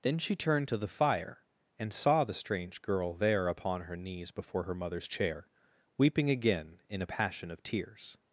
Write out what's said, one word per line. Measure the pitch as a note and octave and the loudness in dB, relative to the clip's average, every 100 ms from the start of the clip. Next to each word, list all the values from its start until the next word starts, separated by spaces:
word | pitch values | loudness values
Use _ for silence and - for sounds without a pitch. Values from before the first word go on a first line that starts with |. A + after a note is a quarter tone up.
Then | C3+ D#3+ | 0 0
she | - | -2
turned | G3 - D3 C#3+ | 0 2 2 2
to | A2 | -2
the | G2+ | -2
fire, | - D3 F#2+ E2+ - _ _ _ - | 2 4 4 -2 -12 _ _ _ -8
and | A2 | -6
saw | - D3 D#3 | 0 4 4
the | A#2 | 2
strange | F#2+ - G2 F2+ - | -4 -4 -4 -4 -8
girl | - F#2+ F2 | 0 0 0
there | E2+ G#2+ G#2 F2+ | 2 2 4 2
upon | E2+ G2 F2+ | 0 -2 -2
her | E2+ | -4
knees | F2 F#2 F2+ F2 | -8 -8 -8 -8
before | - - F#2 | -10 -4 -4
her | F2 | -2
mother's | F2+ F2 E2+ - | -4 -4 -6 -6
chair, | - F#2 D2+ - _ _ _ _ - | -2 0 -2 -12 _ _ _ _ 4
weeping | C#3+ - C#3+ | 4 4 2
again | C3 A2+ F2+ D#2 F2 _ | 4 4 2 -4 -18 _
in | G2 | -4
a | |
passion | F#2 - G#2 - E2+ | -4 -2 -2 -4 -10
of | E2 | -10
tears. | - G#2+ - G#2+ - - _ | -4 -4 -4 -12 -16 -16 _